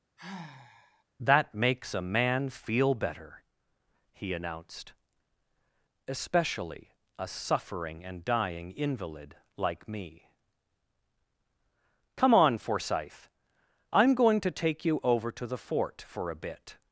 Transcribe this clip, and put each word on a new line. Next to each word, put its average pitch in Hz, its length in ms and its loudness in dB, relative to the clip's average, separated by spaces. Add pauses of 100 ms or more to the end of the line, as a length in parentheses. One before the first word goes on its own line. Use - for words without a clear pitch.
(1200)
"That 139 320 4
makes 123 400 0
a 95 80 -2
man 123 480 0
feel 131 460 0
better," 82 480 -6 (680)
he 92 220 -6
announced, 82 640 -8 (1120)
"especially 135 880 -2 (260)
a 95 80 -4
suffering 85 760 -4
and 90 220 -10
dying 92 460 -2
invalid 90 680 -6 (180)
like 87 320 -4
me. 92 440 -10 (1800)
Come 254 180 6
on, 151 240 8
Forsyth, 92 720 -4 (640)
I'm 247 220 6
going 226 280 6
to 180 100 -2
take 160 320 -2
you 156 180 2
over 117 300 2
to 120 160 -8
the 120 100 -4
Fort - 440 -4
for 90 280 -6
a 80 60 -6
bit." 80 420 -12 (140)